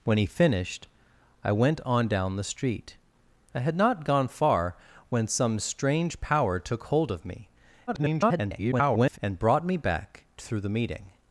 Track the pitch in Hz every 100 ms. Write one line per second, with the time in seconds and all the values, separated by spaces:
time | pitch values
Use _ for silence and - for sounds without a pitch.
0 | - 107 101 - 170 95 90 - - _
1 | _ _ _ _ 101 104 127 156 131 120
2 | 113 101 92 98 101 - 135 101 - -
3 | _ _ _ _ _ 120 135 165 220 208
4 | 147 143 127 - 151 98 87 - - -
5 | _ 120 110 - 120 110 - - 139 156
6 | 170 - - 151 113 90 - 113 - 147
7 | 160 90 87 90 110 _ _ _ - 226
8 | 147 156 226 170 101 - 104 127 143 110
9 | 120 - 104 92 110 143 175 185 98 82
10 | - - _ - - 110 101 110 120 -
11 | - _ _